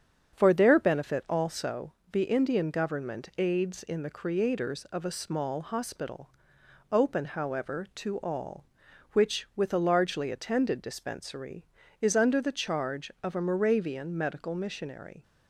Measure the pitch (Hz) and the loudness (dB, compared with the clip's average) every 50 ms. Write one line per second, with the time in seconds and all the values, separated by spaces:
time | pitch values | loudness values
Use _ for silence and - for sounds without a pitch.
0 | _ _ _ _ _ _ _ - 202 190 180 170 196 226 285 330 - 180 156 147 | _ _ _ _ _ _ _ 6 6 6 8 8 8 8 8 8 6 4 2 2
1 | 147 - 147 135 - - 165 165 160 165 - - - 131 120 123 - 151 _ _ | -2 -2 -4 -4 -2 -2 -2 0 0 -2 -4 -6 -6 -6 -6 -6 -10 -12 _ _
2 | _ _ - 196 185 - 226 262 269 254 254 202 165 156 151 165 160 156 151 143 | _ _ -2 -2 0 2 2 2 2 2 2 2 0 0 0 -2 -2 0 -2 -6
3 | 135 123 113 110 - - _ - 185 180 175 180 185 185 185 - - - 165 165 | -6 -6 -8 -8 -10 -8 _ -2 0 0 2 0 0 -2 -4 -12 -8 -6 -6 -6
4 | 143 151 - - - 170 170 185 214 247 262 - 120 120 139 - - - - 175 | -6 -6 -10 -6 -6 -2 0 0 0 0 0 -2 -2 -4 -4 -8 -10 -8 -8 -6
5 | 165 175 185 - - - 165 156 143 135 135 151 165 - 226 226 247 - - - | -6 -6 -6 -8 -6 -4 -4 -2 -2 -2 -4 -6 -6 -4 -6 -6 -6 -6 -8 -8
6 | 151 131 - - - _ _ _ _ _ _ _ _ - - _ _ _ 208 214 | -8 -8 -8 -14 -16 _ _ _ _ _ _ _ _ -20 -20 _ _ _ 4 4
7 | 269 277 - 170 143 147 - 170 151 139 131 131 127 - 135 160 190 - _ - | 4 4 2 -4 -4 -4 -6 -4 -4 -2 -2 -4 -4 -4 -6 -6 -6 -10 _ -8
8 | - 214 202 - - 175 156 131 127 - - - _ _ _ _ _ - - - | -6 -4 -4 -4 -4 -4 -4 -4 -6 -8 -12 -16 _ _ _ _ _ -20 -20 -20
9 | - _ _ 208 214 214 - - - _ _ - 202 190 - 180 170 175 175 175 | -20 _ _ 4 4 4 2 -6 -6 _ _ -2 0 2 2 2 4 6 6 6
10 | 180 175 - 156 143 135 113 - - - 226 254 262 226 135 127 - 127 - - | 4 2 0 -4 -4 -4 -4 -6 -4 -2 0 2 2 2 0 -2 -4 -10 -10 -8
11 | _ 123 113 - - - - 139 135 131 - 175 - _ _ _ - - _ _ | _ -8 -8 -8 -10 -12 -10 -10 -10 -10 -12 -14 -16 _ _ _ -20 -20 _ _
12 | 226 214 208 220 226 254 247 277 262 285 262 - - - 165 151 135 131 139 143 | 0 4 4 6 6 6 4 4 0 0 -4 -4 -4 -2 -2 -2 0 -2 -4 -6
13 | - - - _ - 185 175 180 175 180 185 185 208 220 226 220 180 160 131 131 | -10 -14 -14 _ -8 -4 -4 -2 -2 0 0 2 4 4 4 4 2 -2 -6 -6
14 | 139 165 175 165 156 143 139 143 - 160 170 180 190 202 - - 165 143 131 117 | -6 -6 -2 -2 -2 -2 -2 -4 -6 -6 -4 -4 -4 -6 -6 -8 -8 -10 -10 -12
15 | - - - 160 _ _ _ _ _ | -14 -16 -16 -18 _ _ _ _ _